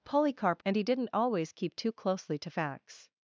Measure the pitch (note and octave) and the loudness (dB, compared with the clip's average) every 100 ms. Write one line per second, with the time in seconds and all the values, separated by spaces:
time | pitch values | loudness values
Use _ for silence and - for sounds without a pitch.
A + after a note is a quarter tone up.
0 | - C#4+ D4+ C4 G3 E3+ G3 G#3 G3+ B3+ | 0 2 2 2 0 0 0 0 2 0
1 | A#3 G3+ B3 G3+ D#3+ - E3+ - A3+ - | 0 0 2 0 -2 -4 -6 -2 -4 -2
2 | G3 F#3 - D3 E3+ F3 D3+ C3+ _ - | -2 -2 -4 -6 -4 -4 -4 -6 _ -20
3 | - _ _ | -20 _ _